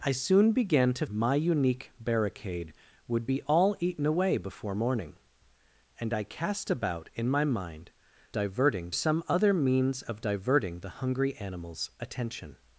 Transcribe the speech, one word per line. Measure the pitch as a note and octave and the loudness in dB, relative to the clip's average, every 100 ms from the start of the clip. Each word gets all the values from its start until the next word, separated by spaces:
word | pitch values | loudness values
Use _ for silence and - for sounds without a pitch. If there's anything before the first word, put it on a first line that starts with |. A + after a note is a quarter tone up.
I | C#3+ | 0
soon | C3 - F#3+ A3 | -2 4 6 6
began | A3 G3+ C#3+ B2+ | 4 2 4 4
to | B2 C#3+ | 2 -2
my | G#2 A#2 | 0 2
unique | C#3+ D#3+ D#3 C3 B2+ - - | 2 2 2 2 0 -8 -8
barricade | A2+ A2+ G#2 - G2+ F2 E2 - - _ - | 0 2 0 -2 -6 -4 -6 -12 -20 _ -4
would | A#2 | -2
be | A2+ C3+ | 0 -4
all | - D#3+ G3 G3+ | 2 2 2 2
eaten | F3+ F3 | -4 0
away | D3 D#3+ F#3+ B2+ | 0 2 2 0
before | F#2 - G#2 | -2 -8 -4
morning, | G2 A#2 B2 D#2+ - _ _ _ _ _ _ _ - | -2 0 0 -4 -14 _ _ _ _ _ _ _ -8
and | A2+ | -4
I | A2 | -4
cast | G#2 - F3 G3+ - | -4 -6 -4 -4 -4
about | B2 G#2 E2+ - | -2 -2 -4 -8
in | - A#2+ | -4 0
my | C#3+ | 0
mind | D3+ A2 F2 D#2 - _ _ _ _ | 0 0 -4 -10 -14 _ _ _ _
diverting | G#2+ G#2 G2 C#3+ G#2 E2+ | -2 -2 2 2 2 -6
some | - D#3+ D#3 - | -2 0 0 0
other | E3+ G3+ | 2 4
means | F#3+ C3 C3 C3 C3 | 4 4 4 2 -2
of | - G#2+ | -8 -6
diverting | A2 G2+ G2+ C#3 G2+ E2+ | -2 -2 2 2 2 -6
the | F#2 | -10
hungry | - B2+ B2+ C3+ | -6 -4 0 -2
animals' | - G2 F2+ E2+ E2 - _ | -2 -8 -8 -10 -10 -12 _
attention. | A#2 - A#2 - D2+ - _ | -10 -6 -6 -6 -14 -16 _